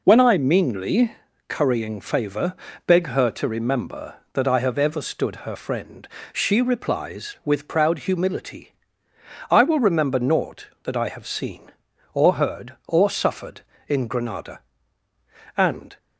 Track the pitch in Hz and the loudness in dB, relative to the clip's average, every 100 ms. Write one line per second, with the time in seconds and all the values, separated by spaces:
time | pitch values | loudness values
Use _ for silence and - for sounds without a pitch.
0 | - 233 254 185 131 180 156 98 95 190 | 8 6 6 4 4 2 2 -2 -2 2
1 | 233 - _ _ _ - 139 120 110 104 | 0 -2 _ _ _ 0 0 2 -2 -8
2 | - 143 107 98 175 - - - - 180 | -4 -4 -2 -4 -4 -6 -20 -12 4 4
3 | 165 127 123 - 131 110 117 135 90 - | 4 0 0 0 -4 -2 0 -2 -2 -10
4 | 80 - _ - 127 123 127 123 151 151 | -12 -16 _ -4 0 0 0 0 -2 -2
5 | - - 123 92 - 98 - 120 82 90 | -10 -4 -4 -4 -10 -10 -6 -6 -6 -18
6 | - - - - - 214 254 247 - 87 | -18 -18 -12 -6 0 0 0 -2 -2 -4
7 | 76 95 - - - 147 - 165 156 165 | -6 -10 -12 -10 -2 -2 -2 0 2 0
8 | - 180 185 165 - - - _ _ _ | -2 -2 -2 -4 -10 -16 -18 _ _ _
9 | _ _ - - - 190 269 311 226 165 | _ _ -20 -20 2 4 4 4 2 2
10 | 147 127 123 156 71 69 - _ - 120 | 2 0 2 0 0 -12 -20 _ -6 -4
11 | 113 - - - 123 87 - _ _ _ | -4 -6 -10 -8 -8 -10 -20 _ _ _
12 | _ 143 160 143 131 85 117 - - 165 | _ 4 4 4 -2 -2 -14 -18 -2 2
13 | 196 - - - - - _ _ _ 143 | 2 2 -2 -2 -14 -14 _ _ _ -2
14 | 117 123 117 92 - 76 _ _ _ _ | -2 -4 -4 -8 -10 -18 _ _ _ _
15 | _ _ _ - - - 185 - - - | _ _ _ -20 -8 0 0 0 -12 -20
16 | _ | _